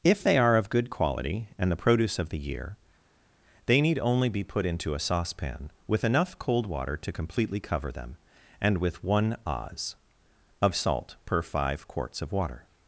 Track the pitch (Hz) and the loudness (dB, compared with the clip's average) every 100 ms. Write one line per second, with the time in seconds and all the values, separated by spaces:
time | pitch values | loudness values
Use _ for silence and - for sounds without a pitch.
0 | 170 202 - 156 120 113 104 120 120 - | 4 4 4 4 6 4 4 0 0 -2
1 | 76 64 65 98 110 - 92 82 120 117 | 0 0 -2 -4 -6 -2 0 2 4 4
2 | 110 - 82 78 69 62 64 107 _ _ | 2 -2 -4 -6 -6 -6 -8 -12 _ _
3 | _ _ _ _ _ _ - 127 156 151 | _ _ _ _ _ _ 2 4 4 2
4 | 113 123 127 101 95 110 90 85 80 73 | 2 2 2 0 -2 -2 0 -2 -2 -4
5 | - 87 85 - 73 55 69 _ - 107 | 0 -2 -2 -6 -8 -8 -12 _ -2 0
6 | 117 135 185 - - 120 107 73 67 76 | 2 2 0 -4 -2 0 0 -4 -4 -4
7 | - - 85 - 110 101 - 80 76 64 | -6 -6 -4 -2 0 -2 -2 -4 -2 -8
8 | 60 71 _ _ _ - 104 95 87 - | -12 -14 _ _ _ -2 0 2 0 -2
9 | 90 104 110 - - 64 52 - - - | 0 2 2 -2 -4 -6 -6 -10 -10 -12
10 | _ _ _ _ _ _ 98 90 95 64 | _ _ _ _ _ _ 0 2 0 -2
11 | - - - 87 - 76 69 71 - - | -4 -18 -2 -2 0 -2 -2 -4 -6 -6
12 | 62 - 78 98 85 58 - _ | -6 -8 -4 -4 -4 -8 -18 _